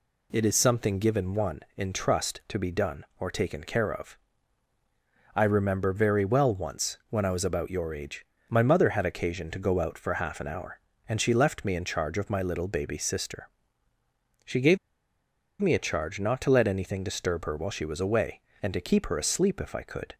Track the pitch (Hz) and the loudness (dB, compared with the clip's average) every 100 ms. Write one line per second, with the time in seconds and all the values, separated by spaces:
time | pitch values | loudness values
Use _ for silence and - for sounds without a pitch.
0 | _ _ _ 113 110 - 131 117 110 98 | _ _ _ 0 2 4 4 4 0 2
1 | 110 107 92 101 98 76 - - 95 95 | 2 2 -2 0 -2 -4 -14 -8 -4 -2
2 | - 92 - - - 104 92 90 98 73 | 2 2 0 -8 -6 -4 -2 0 -2 -4
3 | - _ 92 - 90 73 - 120 101 - | -16 _ -6 -2 -4 -4 -4 -2 -2 -4
4 | - - _ _ _ _ _ _ _ _ | -10 -18 _ _ _ _ _ _ _ _
5 | _ _ _ - 107 104 98 95 95 95 | _ _ _ 2 4 4 2 0 0 2
6 | 107 104 98 127 139 95 78 - - - | 2 4 2 4 2 0 -6 -4 -6 -6
7 | _ 110 98 92 92 87 82 90 82 76 | _ -2 0 0 0 -2 -2 -4 -4 -6
8 | 71 - _ _ _ 117 120 175 139 - | -10 -12 _ _ _ 2 6 6 6 4
9 | 90 - 90 92 82 95 95 92 82 - | -2 -2 -4 -4 -8 -4 0 0 0 -4
10 | 95 87 82 - 71 90 - - _ _ | -4 -2 -4 -6 -8 -8 -10 -16 _ _
11 | - 117 - 117 151 - 98 87 87 - | -6 -2 2 4 2 0 -4 -2 -2 -4
12 | 76 95 98 98 92 85 92 82 73 73 | -2 -4 -2 -2 -2 -2 -2 -4 -4 -4
13 | - - - - - _ _ _ _ _ | -4 -4 -6 -10 -16 _ _ _ _ _
14 | _ _ _ _ - 131 135 190 _ _ | _ _ _ _ -4 2 4 4 _ _
15 | _ _ _ _ _ - 196 107 - 80 | _ _ _ _ _ -2 2 2 2 -2
16 | 78 95 101 127 - 131 107 95 92 95 | -4 -2 -2 0 4 6 6 0 -2 -4
17 | 92 - 90 85 80 76 90 - 78 76 | -4 -4 -2 -2 -4 -4 -6 -4 -6 -2
18 | 95 113 73 - _ _ 101 90 - 208 | 0 2 0 -6 _ _ -4 -4 2 2
19 | - 78 - - 196 - 78 64 - - | 2 -2 -2 2 0 0 -6 -8 -8 -10
20 | - | -8